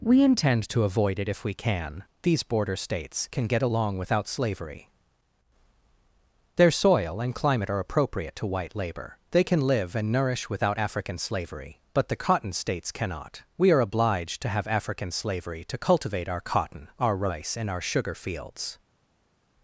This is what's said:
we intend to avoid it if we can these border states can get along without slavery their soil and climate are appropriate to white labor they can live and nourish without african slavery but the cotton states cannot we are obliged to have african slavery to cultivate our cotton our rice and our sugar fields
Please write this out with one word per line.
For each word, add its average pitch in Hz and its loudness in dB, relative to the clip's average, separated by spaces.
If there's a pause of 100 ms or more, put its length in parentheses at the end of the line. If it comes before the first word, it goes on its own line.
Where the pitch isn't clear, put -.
we 254 6
intend 147 4
to 117 2
avoid 98 2
it 101 -2
if - -4
we 104 -2
can 87 -4 (180)
these 170 2
border 101 0
states - -6
can 117 -2
get 117 2
along 113 0
without 101 -2
slavery 95 -6 (1600)
their 175 8
soil 101 2
and 123 -4
climate 123 0
are 101 -2
appropriate - -2
to 110 -4
white 92 -4
labor - -6 (120)
they 175 4
can 175 2
live 120 2
and 110 0
nourish 127 0
without 104 0
african 101 -4
slavery 78 -8 (140)
but 139 2
the 113 -4
cotton 143 0
states - -4
cannot 82 -6 (120)
we 185 6
are 143 6
obliged 107 0
to 117 -2
have 104 -2
african 104 -2
slavery 85 -6
to - -8
cultivate 98 0
our 87 -4
cotton 76 -2 (100)
our 113 2
rice 92 -2
and 110 -4
our 90 -4
sugar 95 -2
fields - -8 (880)